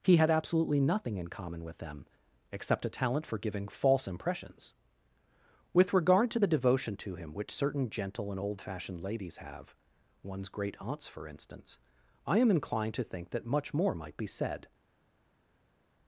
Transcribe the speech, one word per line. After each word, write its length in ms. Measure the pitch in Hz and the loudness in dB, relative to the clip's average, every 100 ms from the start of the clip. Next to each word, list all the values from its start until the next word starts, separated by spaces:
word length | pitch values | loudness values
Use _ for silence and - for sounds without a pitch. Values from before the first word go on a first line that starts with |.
He 140 | - 170 | 8 6
had 140 | 156 | 8
absolutely 480 | 160 - 165 165 147 | 4 2 0 2 4
nothing 380 | 135 208 - 98 | 4 2 -2 -4
in 100 | 85 | -6
common 360 | - 87 85 | -6 -6 -6
with 140 | 82 - | -8 -8
them, 300 | 80 73 67 _ _ _ _ | -10 -10 -14 _ _ _ _
except 340 | 98 - 120 | -6 0 2
a 40 | 117 | 0
talent 360 | - 127 139 | 0 0 0
for 120 | - 107 | -2 -4
giving 300 | 110 98 101 | -2 -4 -6
false 400 | - 139 135 - | 2 4 4 2
impressions! 680 | 87 - 180 - - - _ _ _ _ _ _ _ _ _ _ | -2 -4 -4 -10 -14 -16 _ _ _ _ _ _ _ _ _ _
With 200 | 175 185 | 4 6
regard 380 | 190 165 185 233 | 4 6 4 4
to 80 | 233 | 2
the 100 | 190 | 2
devotion 480 | 156 127 131 - 98 | 4 4 4 0 -6
to 180 | 104 | -6
him 180 | 87 80 | -6 -6
which 180 | 82 - | -6 -4
certain 380 | - 143 147 123 | 0 0 0 -2
gentle 420 | - 98 - 101 | -2 -4 -4 -4
and 80 | 95 | -2
old 220 | 101 101 | -2 -4
fashioned 400 | - 92 - 87 | -6 -6 -6 -6
ladies 360 | 95 110 92 - | -4 -4 -6 -6
have 380 | 73 71 69 _ _ _ _ _ | -8 -12 -14 _ _ _ _ _
one's 260 | 98 95 95 | -8 -8 -6
great 260 | - 101 - | -4 -4 -4
aunts, 260 | 101 117 - | -6 -6 -8
for 200 | - 78 | -10 -12
instance 520 | 73 - 78 - - _ _ _ _ - | -12 -12 -12 -14 -16 _ _ _ _ 0
I 120 | 185 | 2
am 140 | 247 | 4
inclined 420 | 170 - 113 110 | 4 2 -2 0
to 100 | 120 | -2
think 280 | 117 87 87 | -4 -6 -4
that 140 | 117 120 | -6 -2
much 280 | 139 - | -2 0
more 220 | 147 190 87 | 0 0 -2
might 220 | 78 - | -8 -8
be 100 | 107 | -4
said. 400 | - - 78 - _ _ _ _ _ _ _ _ _ _ _ _ _ | -2 -2 -4 -10 _ _ _ _ _ _ _ _ _ _ _ _ _